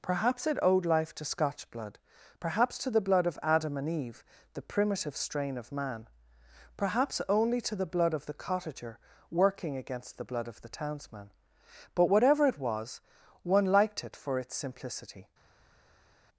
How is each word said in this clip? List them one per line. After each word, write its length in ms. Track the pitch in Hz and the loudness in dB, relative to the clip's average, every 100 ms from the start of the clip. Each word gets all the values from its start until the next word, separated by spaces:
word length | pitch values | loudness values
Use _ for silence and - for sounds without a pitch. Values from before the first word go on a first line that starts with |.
Perhaps 460 | - 180 226 254 311 | -2 0 0 0 -2
it 100 | 277 | 2
owed 220 | 180 185 | 4 4
life 280 | 170 160 160 | 4 2 2
to 120 | - | -8
Scotch 440 | 147 - 147 - - | -10 -2 -2 -2 -12
blood; 300 | 117 107 - _ _ - _ | -10 -10 -12 _ _ -20 _
perhaps 380 | 170 165 202 - | -6 0 0 0
to 120 | 262 | 0
the 100 | 214 | 0
blood 260 | 190 185 175 | 4 2 2
of 100 | 151 | -2
Adam 340 | 156 160 151 143 | 2 2 2 -4
and 120 | 147 | -2
Eve, 340 | 165 123 113 _ - _ | -4 -6 -10 _ -20 _
the 80 | - | -14
primitive 560 | - - 208 202 151 - | -4 0 0 -2 -6 -8
strain 400 | - 147 143 127 | -6 -4 -4 -6
of 160 | 113 | -8
man; 340 | 143 139 113 110 _ _ _ - - - - | -6 -6 -8 -12 _ _ _ -20 -20 -20 -4
perhaps 440 | 196 208 277 - - | -2 0 -2 -2 0
only 320 | 208 233 240 | 2 2 0
to 160 | - | -2
the 120 | 190 180 | -4 -2
blood 260 | 175 170 | 2 2
of 120 | 156 | 0
the 80 | - | -6
cottager 640 | - - 185 165 - 120 110 _ _ _ | -10 -4 -4 -4 -8 -12 -12 _ _ _
working 460 | 170 190 190 165 | 4 4 2 -6
against 420 | 135 127 127 - - | -6 -6 -8 -8 -12
the 80 | |
blood 220 | 113 120 117 | -4 -4 -4
of 140 | 117 | -10
the 80 | 113 | -16
townsman; 640 | - 151 151 - 107 101 _ _ _ _ - - | -8 -6 -6 -10 -16 -16 _ _ _ _ -20 -6
but 100 | - | 2
whatever 420 | 175 208 247 294 | 6 8 6 6
it 140 | 285 160 | 4 2
was, 420 | 127 110 113 - _ _ _ _ | -2 -2 -4 -12 _ _ _ _
one 240 | 175 196 | 2 2
liked 380 | 190 196 214 - | 6 4 4 -2
it 120 | - | -10
for 220 | - - 131 | -10 -2 -2
its 180 | 127 | -2
simplicity. 760 | - 135 - 127 - - 95 95 _ _ _ _ _ _ _ _ _ _ | -8 -8 -8 -10 -10 -12 -18 -20 _ _ _ _ _ _ _ _ _ _